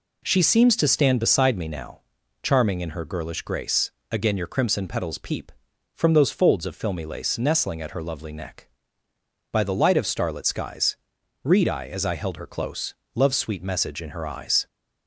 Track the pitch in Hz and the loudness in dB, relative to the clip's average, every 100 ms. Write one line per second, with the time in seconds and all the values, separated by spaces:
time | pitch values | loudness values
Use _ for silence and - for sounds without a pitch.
0 | _ _ - 190 170 226 247 - 143 - | _ _ -2 0 4 6 6 6 0 4
1 | 139 127 - - 135 101 80 76 57 - | 4 4 2 4 2 2 -4 -4 -8 -16
2 | _ _ _ _ - 135 110 90 85 87 | _ _ _ _ 2 4 4 0 -2 -4
3 | 80 90 80 82 - 85 60 - - _ | -4 -4 -4 -6 -4 -6 -2 -2 -4 _
4 | _ 110 107 101 87 - 120 - 95 117 | _ -2 0 0 -2 -2 0 -2 -4 -4
5 | 87 80 - 151 - - _ _ _ _ | -4 -8 -6 -6 -6 -20 _ _ _ _
6 | 165 156 135 - 180 101 85 - 107 90 | 4 6 6 4 4 4 0 -4 -4 -2
7 | 78 62 - - 131 160 - 82 78 90 | -4 -6 -4 0 0 0 -2 -4 -4 -4
8 | 82 78 78 78 69 - _ _ _ _ | -4 -6 -8 -8 -10 -14 _ _ _ _
9 | _ _ _ _ _ 110 98 98 160 170 | _ _ _ _ _ 0 0 2 4 4
10 | 104 - 85 76 - - 78 - - - | 0 -2 -2 -2 -4 -4 -6 -4 -4 -4
11 | _ _ _ _ 131 202 131 71 65 92 | _ _ _ _ 2 4 4 -2 -6 -4
12 | 90 82 98 82 73 - 76 - - - | -2 -2 -4 -6 -8 -6 -6 -6 -10 -12
13 | _ 113 135 131 - 95 95 92 82 76 | _ 0 2 2 -4 -4 -4 -4 -4 -6
14 | 80 82 76 67 - - - _ _ _ | -8 -6 -6 -8 -2 -2 -2 _ _ _